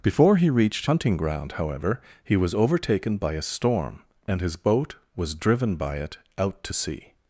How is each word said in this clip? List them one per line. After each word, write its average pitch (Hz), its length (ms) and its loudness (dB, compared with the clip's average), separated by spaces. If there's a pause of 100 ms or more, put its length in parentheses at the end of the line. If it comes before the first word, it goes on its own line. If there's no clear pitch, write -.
Before 170 360 6
he 175 120 4
reached 117 380 2
hunting 143 280 2
ground, 76 380 -4
however, 80 480 -4 (220)
he 107 120 2
was 90 180 2
overtaken 110 640 0
by 78 160 -4
a 78 100 -6
storm, 95 580 -2 (240)
and 92 160 -2
his 85 140 -2
boat 113 400 0 (200)
was 78 200 -4
driven 113 400 0
by 71 220 -6
it 73 200 -8 (200)
out 98 260 -4
to - 100 -10
sea. - 440 -8 (140)